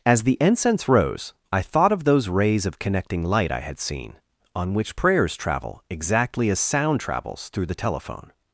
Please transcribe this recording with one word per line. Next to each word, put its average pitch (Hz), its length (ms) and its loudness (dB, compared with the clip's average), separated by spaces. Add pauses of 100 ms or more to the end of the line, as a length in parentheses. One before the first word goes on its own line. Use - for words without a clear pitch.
As 120 200 4
the 127 180 2
incense 220 460 2
rose, 80 460 2 (180)
I 95 100 0
thought 170 300 2
of 175 140 -2
those 143 220 4
rays 101 380 2
of 87 140 -6
connecting 92 440 -2
light 90 280 0
I 62 80 -4
had 71 200 -10
seen, 62 360 -10 (400)
on 90 180 -4
which 107 240 -2
prayers 175 400 2
travel 64 540 -6
exactly 107 600 -2
as 95 80 0
sound 147 440 0
travels - 480 -8
through 92 160 -4
the 85 100 -6
telephone. - 560 -8 (220)